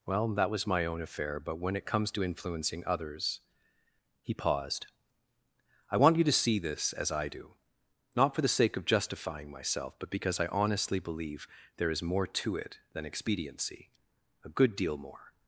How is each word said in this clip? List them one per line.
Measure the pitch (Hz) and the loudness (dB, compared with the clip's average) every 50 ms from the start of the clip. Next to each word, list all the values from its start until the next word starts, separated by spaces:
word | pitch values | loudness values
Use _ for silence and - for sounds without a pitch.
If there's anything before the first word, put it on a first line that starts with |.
| _ | _
Well, | - 95 104 113 113 | 0 0 2 2 2
that | 101 104 95 92 | 2 2 2 2
was | 107 98 - | 2 -2 0
my | 104 95 90 85 | 2 2 2 2
own | 82 82 82 | 2 0 -2
affair, | 82 - - - 73 73 73 73 | -4 -6 -4 -4 -4 -2 -4 -4
but | 76 82 82 85 | -4 -4 -4 -2
when | 87 92 98 | -2 0 -2
it | 98 - | -2 -2
comes | - - 107 107 104 | 0 0 0 0 0
to | - 104 95 | 0 0 -2
influencing | 90 87 - - 92 85 80 80 - 82 85 85 | -2 -2 -4 -4 -4 -4 -2 -4 -4 -6 -4 -2
others" | 87 87 80 80 78 73 80 - - - - _ _ _ _ _ _ _ _ _ _ _ _ _ _ _ _ _ | -2 -2 -2 -2 -8 -8 -6 -6 -6 -6 -6 _ _ _ _ _ _ _ _ _ _ _ _ _ _ _ _ _
He | - 107 | -6 -6
paused. | - - 85 73 69 69 69 - - - - _ _ _ _ _ _ _ _ _ _ _ _ _ _ _ _ _ _ _ _ | 0 2 2 2 2 -2 -6 -8 -8 -8 -14 _ _ _ _ _ _ _ _ _ _ _ _ _ _ _ _ _ _ _ _
"I | 98 | 4
want | 104 131 160 165 | 6 6 6 8
you | 165 165 | 6 4
to | 151 - - | 4 4 2
see | - 123 110 | 2 2 2
this | 101 82 78 71 - - - - | 2 0 -2 -4 -2 -4 -4 -2
as | 80 82 80 | -2 -2 -2
I | 80 76 76 | 0 -2 -2
do, | 73 - 65 - - - _ _ _ _ _ _ _ _ _ _ _ _ | -4 -6 -10 -14 -14 -20 _ _ _ _ _ _ _ _ _ _ _ _
not | 120 131 147 - | 4 4 4 4
for | - | 0
the | 143 131 - | 2 2 6
sake | - 120 107 - | 6 4 4 4
of | 98 90 | -2 2
justifying | - 113 104 - - - - - 82 78 76 73 73 | 2 2 2 2 0 -8 -6 -6 -6 -6 -6 -10 -10
myself, | 71 67 67 - - - 67 65 - _ | -12 -8 -6 -4 -4 -4 -4 -6 -8 _
but | - - | -8 -6
because | - 98 - 92 87 - | -6 -2 -2 -2 0 0
I | 87 | 0
honestly | - - 98 104 107 104 98 - - 98 95 | 0 2 2 2 2 2 0 0 -2 -2 -2
believe | 85 87 82 80 82 76 73 71 - - - - - - _ | -2 -4 -4 -4 -4 -6 -6 -8 -10 -16 -18 -20 -20 -20 _
there | - 87 82 | -2 0 0
is | 80 78 | 0 -2
more | - 85 90 98 95 | -2 0 0 0 0
to | - - - - 110 95 | 0 -2 -4 -2 -2 -2
it | 80 - - - - _ _ _ | -2 -6 -8 -14 -18 _ _ _
than | 78 78 | -8 -8
expediency, | 76 - - - 117 104 87 78 69 64 - - - - - - _ _ _ _ _ _ _ _ _ _ _ - | -8 -10 -6 -2 0 0 0 -2 -8 -6 -8 -8 -8 -8 -12 -18 _ _ _ _ _ _ _ _ _ _ _ -18
a | 78 | -8
good | 80 - 135 120 101 | 4 4 4 4 4
deal | 98 95 80 76 | 0 0 0 0
more. | 71 69 71 - - - - _ _ _ | -4 -8 -12 -14 -16 -20 -20 _ _ _